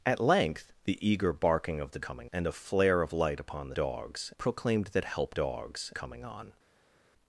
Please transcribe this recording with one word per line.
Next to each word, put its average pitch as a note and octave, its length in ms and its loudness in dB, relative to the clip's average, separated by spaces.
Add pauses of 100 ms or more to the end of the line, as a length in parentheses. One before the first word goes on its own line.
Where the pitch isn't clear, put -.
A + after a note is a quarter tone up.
At B2 160 2
length A#2 540 2 (120)
the G2 120 0 (100)
eager G2 240 2
barking D#2+ 480 2
of C#2+ 120 -6
the - 80 -10
coming, A#2+ 320 -10
and F2 140 -2
a - 60 2
flare F#2+ 500 4
of D#2 120 0
light D#2 260 2
upon C#2+ 300 -10
the C2 60 -10
dogs, B1+ 680 -4
proclaimed A2+ 560 0
that F#2+ 120 2
help - 300 -2
dogs B1 640 -4
coming A#2+ 320 -10
on. G#2+ 300 -14 (760)